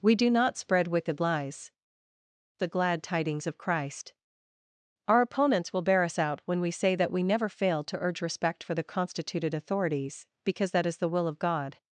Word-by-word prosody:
We 220 +2 +7
do 240 +2 +4
not 240 +2 +3
spread 180 -2 +2
wicked 170 -3 -1
lies. 155 -4 -2 0.9
The 185 - -1
glad 175 -2 0
tidings 155 -4 -2
of 160 -2 -5
Christ. 170 - -3 0.9
Our 225 +4 +7
opponents 245 -7 +2
will 185 -1 -1
bear 190 0 +5
us 170 -2 -2
out 150 -4 0
when 180 0 0
we 175 -1 0
say 185 +3 +2
that 180 -2 +1
we 185 0 0
never 215 +4 +2
fail 185 -6 0
to - - -6
urge 180 -1 -3
respect 165 0 -2
for 170 - -5
the 165 0 -1
constituted 170 -3 -3
authorities, 155 -4 -3 0.2
because 195 0 0
that 175 -2 +2
is 170 -1 -2
the 175 -1 -1
will 175 0 0
of 150 -2 -5
God. 155 -6 -2
175 Hz, 190 wpm, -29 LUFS, 165-185 Hz, 0.9 s, We